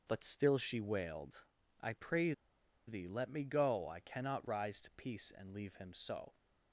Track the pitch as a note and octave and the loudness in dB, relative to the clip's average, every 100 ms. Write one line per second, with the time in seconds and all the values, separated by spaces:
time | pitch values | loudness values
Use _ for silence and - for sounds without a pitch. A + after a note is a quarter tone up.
0 | - A2+ - - C#3+ C3+ - A#2+ G#2 G#2 | 0 0 0 6 6 6 2 0 0 0
1 | E2+ D#2 C#2+ - - _ _ _ A2+ A2+ | 0 -4 -8 -14 -20 _ _ _ -6 -6
2 | - E3+ E3+ C#3+ _ _ _ _ - G#2+ | 0 4 4 0 _ _ _ _ -8 -6
3 | F2 G#2+ B2+ D3 C#3 D3 C#3 G#2+ D#2 E2+ | -4 -2 -2 -4 0 4 6 4 0 -6
4 | - C3 C3 C3+ - G#2 G#2 G2+ - - | -8 -4 -2 -2 0 0 0 -4 -12 -10
5 | C3+ G#2+ - - F#2+ G2+ G2+ - F#2 F2+ | -6 -6 -8 -10 -10 -6 -6 -8 -10 -8
6 | - D#2+ - _ _ _ _ | -6 -6 -8 _ _ _ _